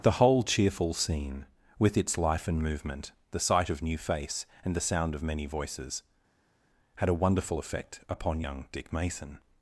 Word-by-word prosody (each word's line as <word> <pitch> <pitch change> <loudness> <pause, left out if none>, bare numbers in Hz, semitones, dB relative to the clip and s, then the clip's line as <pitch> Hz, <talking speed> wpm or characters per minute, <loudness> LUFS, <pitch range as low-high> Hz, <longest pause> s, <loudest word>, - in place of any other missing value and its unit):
The - - +8
whole 125 0 +8
cheerful 100 -6 +3
scene, 70 -5 -1 0.3
with 105 0 +5
its 100 - +2
life 80 -1 +1
and 80 -2 +1
movement, 75 -2 -4 0.2
the - - -4
sight - - +4
of - - -3
new 80 -1 -2
face 75 -2 -3 0.2
and 90 -1 -1
the 85 - -1
sound 80 -2 +1
of 75 - -7
many 75 -2 -3
voices, 70 0 -5 0.9
had 95 - +1
a - - +5
wonderful 95 +1 +2
effect - - -7
upon 80 -2 -3
young 70 -4 -6
Dick - - -9
Mason. 85 -3 -4
80 Hz, 175 wpm, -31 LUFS, 75-90 Hz, 0.9 s, The